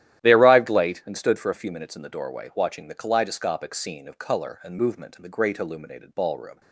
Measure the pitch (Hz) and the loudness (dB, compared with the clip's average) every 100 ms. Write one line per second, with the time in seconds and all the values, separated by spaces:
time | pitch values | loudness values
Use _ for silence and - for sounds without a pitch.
0 | _ _ 117 117 127 127 113 104 87 90 | _ _ 6 8 10 8 6 2 0 -4
1 | - 98 - 110 101 90 101 82 80 82 | -12 -4 -2 0 -2 -6 -8 -10 -12 -14
2 | 71 78 67 64 58 - 90 - 78 - | -12 -10 -10 -10 -10 -4 -4 -4 -16 -12
3 | 110 113 101 - 92 80 - - - 76 | 0 0 0 -4 -4 -4 -8 -10 -10 -12
4 | 69 - - 110 65 - 90 90 120 92 | -16 -16 -4 -4 -4 -12 -14 -2 -2 -2
5 | - - 90 90 107 101 87 80 76 64 | -16 -18 -14 -4 -4 -2 -8 -10 -14 -18
6 | 71 - 87 69 58 - _ | -12 -4 -4 -4 -12 -20 _